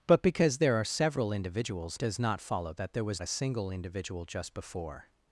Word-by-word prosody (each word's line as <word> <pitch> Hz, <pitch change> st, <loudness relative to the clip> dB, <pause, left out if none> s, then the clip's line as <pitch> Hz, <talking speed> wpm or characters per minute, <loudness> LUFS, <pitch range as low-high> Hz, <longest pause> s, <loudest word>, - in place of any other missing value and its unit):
But, 170 Hz, -2 st, +9 dB
because 170 Hz, -7 st, +5 dB
there 135 Hz, -6 st, +6 dB
are 110 Hz, -, +3 dB
several 135 Hz, -2 st, +2 dB
individuals 95 Hz, -3 st, -4 dB
does 110 Hz, -5 st, -1 dB
not 110 Hz, -4 st, 0 dB
follow 85 Hz, -4 st, -4 dB
that 95 Hz, +2 st, -7 dB
there 115 Hz, -, -1 dB
was 105 Hz, -3 st, -3 dB
a 90 Hz, -, -6 dB
single 115 Hz, -3 st, -1 dB
individual 95 Hz, -1 st, -6 dB
just -, -, -7 dB
before. 80 Hz, -6 st, -9 dB
105 Hz, 190 wpm, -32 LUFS, 90-125 Hz, -, But